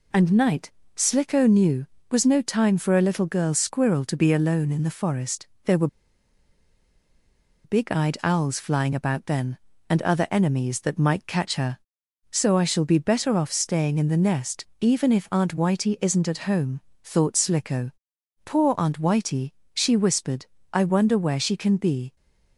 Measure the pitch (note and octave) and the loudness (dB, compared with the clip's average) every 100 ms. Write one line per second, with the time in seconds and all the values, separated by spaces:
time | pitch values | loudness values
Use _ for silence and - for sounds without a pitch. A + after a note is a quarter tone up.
0 | _ G3 F3 G#3 B3+ D3 - _ - - | _ 2 4 4 2 0 -6 _ -20 -4
1 | - C4 C#4+ C#4+ B3 G3+ F#3 C3 C#3 - | 0 0 0 2 4 6 4 2 -6 -18
2 | _ B3 B3+ C#4 - G#3+ A3 F#3+ - F#3 | _ 0 2 2 0 0 2 2 2 2
3 | F#3 F#3+ F3 F#3 E3 D3+ - - B3+ D#3 | 2 0 -2 -2 -2 -2 -4 0 0 0
4 | C3+ D3+ D#3+ D#3 D#3 E3 D3 D3 D#3 - | -2 0 2 2 2 0 -2 -2 -4 -4
5 | E3+ C3 B2+ - - _ - F3+ D#3+ _ | -4 -4 -6 -10 -14 _ -2 0 0 _
6 | _ _ _ _ _ _ _ _ _ _ | _ _ _ _ _ _ _ _ _ _
7 | _ _ _ _ _ _ _ G#3 A#3 D#3+ | _ _ _ _ _ _ _ -2 0 0
8 | D3+ D3+ E3+ F3 D3 C3 - D3 C#3 C#3 | 0 0 0 0 0 -4 -2 -2 0 -2
9 | C#3 C3+ - C#3 B2+ B2+ - - _ E3 | -2 -4 -4 -4 -4 -8 -16 -20 _ -2
10 | - E3+ - G3+ F3 C3+ B2+ B2 - D3+ | 0 -2 0 0 2 0 -2 -2 -4 0
11 | D3+ E3 - F3 F3 - C3 B2+ _ _ | 0 0 -2 -4 -4 -4 -4 -6 _ _
12 | _ _ _ - A#3 F#3 F3 - D#3 E3 | _ _ _ -2 2 2 2 0 2 2
13 | D#3 A#3 C4+ G3+ D3+ - - E3+ D3+ D3+ | 2 0 0 0 -2 -4 -4 -2 0 0
14 | D3+ D#3+ G3 D#3 B2+ - - _ A3 B3+ | 0 2 2 0 -6 -12 -16 _ 0 2
15 | C#4 A3 - F#3+ F#3 E3 E3+ F#3+ G#3 G#3 | 2 0 0 -2 -2 -2 -2 0 -2 -2
16 | F#3+ F#3 E3+ D#3+ - G3 C3+ C3 - _ | 0 0 0 -4 -2 -2 -2 -6 -12 _
17 | - E3+ D#3 - - E3 - C3 B2+ _ | -4 0 0 0 -2 -2 -2 -6 -6 _
18 | _ _ _ _ - D4+ D4 B3 E3 D#3 | _ _ _ _ -4 0 2 2 -2 0
19 | D#3+ G#3+ - C3 C3+ _ _ - - A3+ | 0 0 -2 -6 -6 _ _ -4 0 2
20 | G3 - - C3 - - _ F#3 F#3 F#3+ | 2 0 -4 -8 -8 -20 _ -2 0 2
21 | G#3+ A3+ E3+ C#3 - G3 G3+ G3 F#3+ C3 | 2 2 0 -2 -4 -2 0 0 0 -2
22 | B2+ _ _ _ _ | -6 _ _ _ _